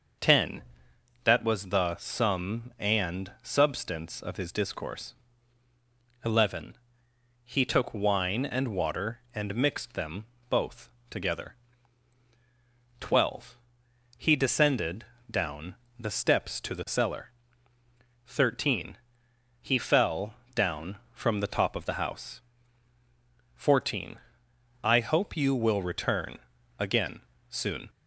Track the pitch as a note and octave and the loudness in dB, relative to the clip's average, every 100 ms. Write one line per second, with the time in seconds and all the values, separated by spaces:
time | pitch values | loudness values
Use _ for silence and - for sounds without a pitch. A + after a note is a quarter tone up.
0 | _ _ - C#3+ D#2+ - - - - _ | _ _ 4 4 4 -6 -14 -20 -20 _
1 | _ _ - A#2 A2+ G#2+ F#2+ G2 F2+ E2+ | _ _ 4 4 4 -2 0 0 0 -2
2 | - - A2+ F#2 F2+ A2+ A#2 - G#2 A2 | -8 0 2 2 -2 -6 -8 -4 0 0
3 | F2 F2+ F#2+ - - - D3 C3+ - E2 | 0 -4 -8 -12 -4 4 4 2 -6 -6
4 | D#2+ - F#2+ F#2 F2 - G2 - C2+ G#1 | -6 -8 -8 -6 -4 -2 -4 -4 -8 -8
5 | - _ _ _ _ _ _ _ _ _ | -14 _ _ _ _ _ _ _ _ _
6 | _ _ - A2 G#2 E2+ - - _ _ | _ _ 0 2 2 -2 -12 -18 _ _
7 | _ _ _ _ - - B2+ D3 - G#2+ | _ _ _ _ -4 -2 2 0 0 0
8 | G2+ G2 F2+ G#2 C#3 B2+ C3 F#2+ D#2+ E2 | 2 2 0 -2 -2 -2 -2 0 -2 -2
9 | G2+ A2+ _ A2 G#2 G#2+ C#3+ - - - | -6 -8 _ -6 -4 0 0 -2 -8 -6
10 | D#2 F2 G#2+ _ _ A#2+ D#2+ - - _ | -6 -8 -12 _ _ 0 0 -8 -20 _
11 | _ G#2 F2+ E2 - - _ _ _ _ | _ -4 -2 -4 -6 -16 _ _ _ _
12 | _ _ _ _ _ _ _ _ _ _ | _ _ _ _ _ _ _ _ _ _
13 | - A#2 F#2+ - - - _ _ _ _ | 2 4 4 -4 -16 -20 _ _ _ _
14 | _ _ - C#3+ C3 - D3 B2 E2 G2 | _ _ 2 2 2 4 2 2 -2 -6
15 | - - - G2 D#2+ D2 D#2 - _ - | -12 -20 -4 -2 -2 -6 -12 -14 _ -8
16 | A2 - - B2+ - - - F2 - - | -6 -2 4 4 2 -10 -6 -6 -2 0
17 | A2 D2+ - _ _ _ _ _ _ _ | 0 -2 -10 _ _ _ _ _ _ _
18 | _ _ - - B2 - C#3+ A2 - - | _ _ -8 2 2 2 -2 -2 -4 -14
19 | _ _ _ _ _ _ - C3 - C#3 | _ _ _ _ _ _ -2 -2 4 4
20 | G#2 E2 G#2 - _ - F#2+ D2+ E2 G2 | 4 0 -6 -10 _ 0 0 -2 -8 -10
21 | _ - A#2+ G#2+ G#2 - F#2 F2+ F2 F#2 | _ -2 0 0 -2 2 0 0 -4 -2
22 | D#2+ - - - _ _ _ _ _ _ | -4 -4 -14 -16 _ _ _ _ _ _
23 | _ _ _ _ _ _ - C3+ - G2+ | _ _ _ _ _ _ 4 4 2 -8
24 | - - - _ _ _ _ _ G#2+ A#2+ | -10 -14 -20 _ _ _ _ _ 2 2
25 | A2+ E3 G3+ - C3+ C3 A2+ G2+ F2+ - | 4 0 2 0 0 2 2 2 0 -2
26 | - G2+ D#2 B1 _ _ _ - G2+ A2+ | 0 0 -2 -12 _ _ _ -6 0 0
27 | D#2+ - _ _ _ - G#2 D2 - _ | 0 -8 _ _ _ -6 -4 -6 -10 _